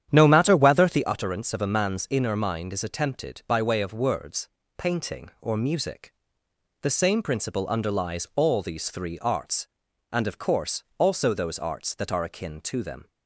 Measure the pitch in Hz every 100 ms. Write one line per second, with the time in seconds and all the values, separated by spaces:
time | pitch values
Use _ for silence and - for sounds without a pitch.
0 | _ 147 151 156 180 180 139 143 180 147
1 | - 104 101 92 - 101 101 107 101 95
2 | - 135 123 107 101 82 90 98 110 -
3 | 147 127 69 - - 117 113 110 95 110
4 | 131 101 73 - - _ _ - 175 175
5 | - 123 - _ - 110 127 160 - -
6 | - _ _ _ _ _ _ _ 143 -
7 | 180 214 208 113 - 98 98 113 107 101
8 | 90 87 - - 160 113 92 80 - -
9 | 87 85 120 92 - - - _ _ _
10 | _ 120 104 - - 131 76 - _ _
11 | 180 185 127 104 85 - 82 76 - -
12 | 101 90 82 - 87 76 - 127 87 65
13 | - _